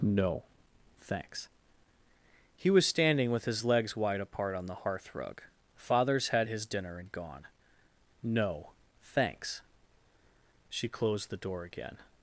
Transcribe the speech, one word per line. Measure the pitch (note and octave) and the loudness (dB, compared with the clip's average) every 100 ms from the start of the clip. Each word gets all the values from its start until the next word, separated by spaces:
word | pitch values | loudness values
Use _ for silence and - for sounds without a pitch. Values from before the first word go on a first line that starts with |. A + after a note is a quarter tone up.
"No, | G#2 G2+ F#2 - - _ _ _ - _ | 2 4 2 0 -8 _ _ _ -20 _
thanks." | - F#2+ - - - _ _ _ _ _ _ _ _ - _ _ | -8 -8 -8 -14 -14 _ _ _ _ _ _ _ _ -20 _ _
He | F#3 | 6
was | G3 - | 6 6
standing | - D#3+ D3 A#2+ | 4 4 4 2
with | A#2 | 0
his | - A2 | 0 -2
legs | A#2 A#2+ A2 | 4 4 2
wide | A2 G#2+ G2 | -2 0 0
apart | G2 - G2 | -4 -4 -2
on | F#2 | -2
the | F2+ F2+ | -6 -4
hearth | G2+ F#2+ - | -4 -4 -8
rug. | - B1+ - - _ _ | -8 -8 -10 -20 _ _
"Father's | - - B2 B2+ C3+ - | -20 2 4 4 2 2
had | A#2 A2+ | 0 0
his | A2 G#2+ | -4 -4
dinner | G2+ F2+ F2 | -4 -4 -10
and | F#2+ | -10
gone." | - E2 C#2+ D#2 _ _ _ _ _ _ _ | -10 -10 -12 -18 _ _ _ _ _ _ _
"No, | A#2 A2+ G#2 D2+ D2+ - _ _ | 0 2 2 -2 -10 -20 _ _
thanks." | - - A2 - - - - _ _ _ _ _ _ _ _ _ _ | -4 0 0 -4 -12 -12 -16 _ _ _ _ _ _ _ _ _ _
She | - A#2 | -6 -6
closed | - A2 G#2 - | 0 0 0 -4
the | G2 | -8
door | F#2+ F2+ | -6 -8
again. | F2 - A#1+ - - _ | -8 -10 -12 -14 -20 _